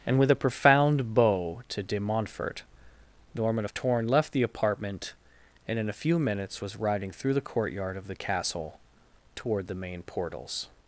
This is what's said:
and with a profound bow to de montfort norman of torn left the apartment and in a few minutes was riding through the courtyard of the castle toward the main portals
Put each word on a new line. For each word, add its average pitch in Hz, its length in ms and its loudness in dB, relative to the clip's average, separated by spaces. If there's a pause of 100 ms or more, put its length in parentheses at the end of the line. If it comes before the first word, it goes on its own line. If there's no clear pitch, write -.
and 127 120 2
with 135 140 6
a 135 40 8
profound 139 760 4
bow 98 460 4 (100)
to - 140 -6
de 101 160 -2
montfort 104 640 -4 (720)
norman 113 300 0
of 104 120 -8
torn 120 340 0
left 143 240 2
the 131 100 2
apartment 104 720 -2 (540)
and 113 120 -2
in 107 100 -2
a 104 40 -4
few 165 280 0
minutes 101 440 -2
was 101 160 -8
riding 104 360 -2
through 135 220 -2
the 139 60 2
courtyard 95 560 -4
of 95 120 -10
the 95 60 -6
castle 87 680 -4 (560)
toward 101 320 -2
the 98 60 -6
main 90 320 -8
portals - 600 -8 (200)